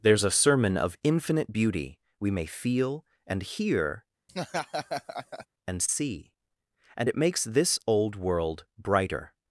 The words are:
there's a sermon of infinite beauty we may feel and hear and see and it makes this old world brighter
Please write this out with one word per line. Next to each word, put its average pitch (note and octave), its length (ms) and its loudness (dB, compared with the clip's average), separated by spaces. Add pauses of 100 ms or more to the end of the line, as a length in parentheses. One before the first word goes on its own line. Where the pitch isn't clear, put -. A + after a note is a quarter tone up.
there's G#2+ 200 6
a G2 80 2
sermon A#2+ 460 4
of E2+ 260 -2
infinite D#3 500 0
beauty F#2 480 -2 (220)
we G2+ 100 0
may F2+ 140 -2
feel B2+ 580 -4 (240)
and F#2+ 160 -4
hear G2+ 640 -2 (1600)
and F2+ 160 -6
see - 520 -4 (640)
and A#2+ 120 0
it - 80 0
makes E3+ 300 0
this C3 420 2
old G#2+ 280 2
world E2+ 500 -2 (140)
brighter F#2+ 560 0 (160)